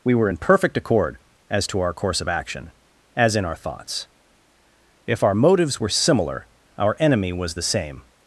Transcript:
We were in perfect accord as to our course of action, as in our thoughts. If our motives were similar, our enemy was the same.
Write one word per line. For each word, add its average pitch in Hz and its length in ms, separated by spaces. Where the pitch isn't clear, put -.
We 127 120
were 113 140
in 90 100
perfect 185 400
accord 92 400
as 101 180
to 98 120
our 87 140
course - 280
of 85 60
action, 82 440
as 113 200
in 101 80
our 80 120
thoughts. - 520
If 117 180
our 101 100
motives 156 480
were 107 100
similar, 80 560
our 104 220
enemy 117 320
was 87 220
the 87 80
same. 76 420